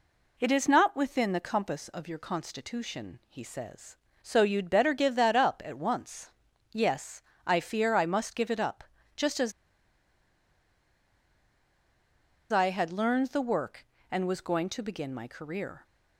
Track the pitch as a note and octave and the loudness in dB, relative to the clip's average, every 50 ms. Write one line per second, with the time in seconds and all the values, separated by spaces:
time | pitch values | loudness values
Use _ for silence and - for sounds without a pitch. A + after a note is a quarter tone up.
0 | _ _ _ _ _ _ _ _ B3 A#3+ C#4 C#4 - D4+ C#4 D4+ G4 G4 - C4+ | _ _ _ _ _ _ _ _ 0 2 2 4 6 6 8 8 6 6 2 0
1 | C#4+ C4 - C4 A#3 G3+ F#3 F3 - - - G#3 G3 - D3 C#3+ - - - F3 | -2 0 2 0 2 2 2 0 -2 0 -2 -2 0 -2 -6 -8 -8 -12 -12 -12
2 | D3+ F3 E3 D3+ - - F#3+ D#3+ D#3 - - - - - - A#3+ A3+ - - C#3 | -10 -8 -10 -10 -6 -6 -6 -6 -6 -8 -14 -12 -12 -8 -8 -8 -8 -6 -8 -8
3 | G#2 F#2 E2+ B2 _ _ _ - A2+ - - C3+ A#2+ - - - - - - _ | -10 -10 -14 -16 _ _ _ -14 -14 -10 -10 -10 -10 -10 -12 -18 -20 -20 -20 _
4 | _ _ _ _ _ - - A#3 G#3 G#3 G3+ G3+ F#3+ E3+ F#3+ G3+ A#3+ D#4 C#4+ B3+ | _ _ _ _ _ 0 4 4 4 4 2 -2 -2 2 4 4 4 4 2 2
5 | C#4+ C#4 A#3+ B3 A#3+ A3+ A3 B3 C4+ E3+ - - - D3+ C3 C3 D#3 A3 B3 - | 0 0 2 4 2 4 4 4 4 4 0 -4 -12 -12 -10 -4 -2 -2 -2 -2
6 | - - - - - - _ _ _ _ _ _ _ _ - A3 A3+ F3 C3+ C3+ | -6 -12 -16 -18 -18 -20 _ _ _ _ _ _ _ _ -2 0 2 2 2 0
7 | - - - - _ _ _ _ _ - F3+ F3 E3 - - A3 A3 A3+ A3+ G3 | -6 -16 -18 -20 _ _ _ _ _ 2 2 2 0 -2 -2 0 0 2 4 2
8 | E3 E3+ F#3 G#3+ A3 - - - A#3 G#3+ A3+ G#3+ G3+ C3+ - _ - _ _ _ | 2 2 0 -2 -2 -4 -4 -4 -2 -2 -2 -2 -2 -4 -4 _ -20 _ _ _
9 | _ _ _ - C#4+ D4 - - B3+ A3 - _ _ _ _ _ _ _ _ _ | _ _ _ -2 -2 -2 0 0 -2 -2 -2 _ _ _ _ _ _ _ _ _
10 | _ _ _ _ _ _ _ _ _ _ _ _ _ _ _ _ _ _ _ _ | _ _ _ _ _ _ _ _ _ _ _ _ _ _ _ _ _ _ _ _
11 | _ _ _ _ _ _ _ _ _ _ _ _ _ _ _ _ _ _ _ _ | _ _ _ _ _ _ _ _ _ _ _ _ _ _ _ _ _ _ _ _
12 | _ _ _ _ _ _ _ _ _ _ A3 G3 F#3 F#3+ F#3 G3+ F3+ E3 F3+ G3 | _ _ _ _ _ _ _ _ _ _ 4 4 4 4 2 0 -2 -2 0 0
13 | A3 A#3 B3 B3+ C4+ B3+ - D4 C4 A#3+ A3 D#3+ C3 G#2+ - - - _ _ _ | 0 2 2 2 0 0 0 -2 0 0 0 0 -2 -4 -10 -20 -20 _ _ _
14 | _ _ - F#3 F#3 F3+ F#3 F3+ - - F3 E3 E3+ F#3+ - - G#3+ A3 F3+ - | _ _ -4 -2 0 0 -2 -4 -2 -2 0 0 0 -2 -6 -6 -8 -8 -6 -6
15 | D3 C3+ C3 B2 A2+ A#2+ - - D#3+ D3 E3 G3+ F3 A#2 - F2 - _ _ _ | -8 -6 -6 -8 -10 -12 -12 -14 -12 -8 -8 -6 -6 -8 -10 -14 -20 _ _ _
16 | _ _ _ | _ _ _